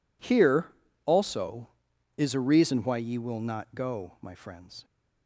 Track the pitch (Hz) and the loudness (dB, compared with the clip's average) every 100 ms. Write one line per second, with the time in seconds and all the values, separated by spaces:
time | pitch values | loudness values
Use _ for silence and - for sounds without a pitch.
0 | _ _ - 247 156 139 - _ _ _ | _ _ 0 4 6 4 0 _ _ _
1 | - 180 202 110 87 117 117 _ _ _ | 2 2 2 -6 -6 -10 -16 _ _ _
2 | _ - 143 135 127 156 160 127 104 120 | _ -4 -2 0 4 4 4 0 -2 -4
3 | 117 120 117 113 113 110 - 117 127 113 | -4 -6 -6 -6 -6 -8 -10 -8 -6 -6
4 | 87 _ 95 90 - 87 87 - _ _ | -10 _ -18 -16 -16 -16 -18 -20 _ _
5 | _ _ | _ _